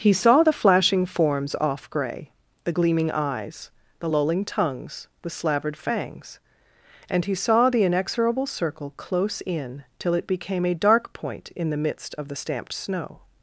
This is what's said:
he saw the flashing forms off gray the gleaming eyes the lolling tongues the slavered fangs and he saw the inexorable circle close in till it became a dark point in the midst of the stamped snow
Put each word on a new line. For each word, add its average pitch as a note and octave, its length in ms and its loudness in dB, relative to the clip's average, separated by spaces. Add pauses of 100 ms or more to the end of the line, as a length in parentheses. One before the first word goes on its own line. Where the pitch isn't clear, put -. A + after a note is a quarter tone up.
he G#3 120 6
saw A#3+ 280 6
the D#4 100 6
flashing F#3+ 540 4
forms C#3+ 560 0
off C#3 300 -2
gray C#3 400 -4 (320)
the - 80 -2
gleaming E3 420 2
eyes C3 580 -4 (300)
the E3+ 100 -4
lolling D#3+ 380 2
tongues C3+ 640 -4 (140)
the E3+ 80 -6
slavered D3+ 440 -2
fangs - 640 -6 (680)
and F3+ 160 0
he G3 100 -2
saw A#3 360 4
the A#3 140 2
inexorable A#3 600 0
circle D3 520 -6
close F#3 480 -2
in C#3+ 380 -6 (140)
till F3 160 0
it F3 120 -2
became F#3 400 -2
a F3+ 80 2
dark G#3+ 400 2
point - 420 -8
in E3 140 -2
the D3 80 -2
midst - 380 -4
of C#3+ 120 -8
the C#3+ 80 -8
stamped - 380 -6
snow - 480 -6 (220)